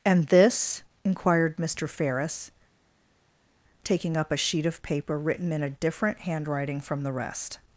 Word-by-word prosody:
"And 180 -6 +5
this?" 200 +8 +6 0.2
inquired 170 -4 +2
Mister 160 -1 -2
Ferris, 145 0 -2 1.3
taking 175 -5 0
up 155 0 -1
a - - +2
sheet 160 +2 +1
of 165 -1 -3
paper 150 0 -3
written 160 +3 -2
in 155 -1 -2
a 140 - -2
different 160 +9 -2
handwriting 145 -4 -3
from 145 0 -5
the 135 - -3
rest. 125 -3 -5
160 Hz, 145 wpm, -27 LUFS, 145-170 Hz, 1.3 s, this